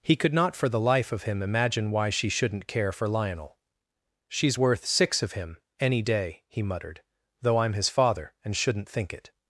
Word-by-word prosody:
He 160 - +4
could 160 -1 +1
not 170 +3 +3
for 140 - +1
the 115 -3 -1
life 125 +1 +3
of 115 -5 -5
him 105 -3 -3
imagine 115 +2 0
why 105 0 +1
she 105 +3 0
shouldn't 100 -3 -1
care 105 -5 -1
for 110 - -3
Lionel. 95 -9 -4 0.7
"She's 135 -5 +1
worth 125 -1 +2
six - - +4
of - - -3
him, 85 -3 -9 0.2
any 130 -3 +2
day," 105 -7 -2
he 110 - -6
muttered, 95 -4 -7 0.4
"though 115 -1 +3
I'm 115 -2 +1
his 100 -2 +2
father 115 - +1
and 105 -2 -5
shouldn't 100 +1 -1
think 110 -7 -5
it." - - -16
110 Hz, 200 wpm, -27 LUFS, 100-120 Hz, 0.7 s, He